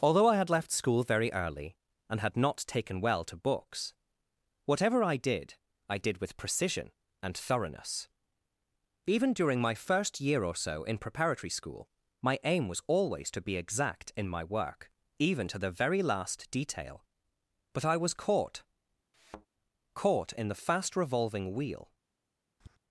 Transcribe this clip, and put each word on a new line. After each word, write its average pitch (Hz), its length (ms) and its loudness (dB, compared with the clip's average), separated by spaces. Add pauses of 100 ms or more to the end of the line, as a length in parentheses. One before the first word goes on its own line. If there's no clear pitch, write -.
Although 170 240 8
I 220 100 6
had 185 120 2
left 165 220 2
school 120 320 2
very 113 280 2
early 76 460 -4 (320)
and 110 120 -2
had 104 140 0
not 131 300 0
taken 98 360 -4
well 101 220 2
to 87 140 -12
books, - 560 -4 (720)
whatever 220 380 4
I 170 120 2
did, 113 400 -2 (320)
I 101 120 -2
did 98 200 0
with - 180 -4
precision - 520 -2 (320)
and 92 160 -4
thoroughness. - 720 -2 (1000)
Even 233 280 2
during 139 280 2
my 113 140 2
first 190 440 -2
year 139 240 2
or 85 120 0
so 78 280 -4
in 110 140 -4
preparatory 143 540 -4
school 62 360 -10 (360)
my 131 200 2
aim 156 240 2
was 87 180 -4
always 143 460 0
to 95 100 -6
be 95 160 -2
exact 107 580 -4
in 101 140 -2
my 85 140 -4
work 87 480 -4 (280)
even 143 300 2
to 101 100 -6
the 92 120 0
very 156 300 0
last 101 480 -2
detail. 87 540 -6 (680)
But 139 120 -2
I 160 100 4
was 170 200 0
caught, - 480 0 (1300)
caught 156 400 2
in 110 140 -2
the 101 140 -4
fast 180 340 -2
revolving 113 580 0
wheel 113 380 -6 (1000)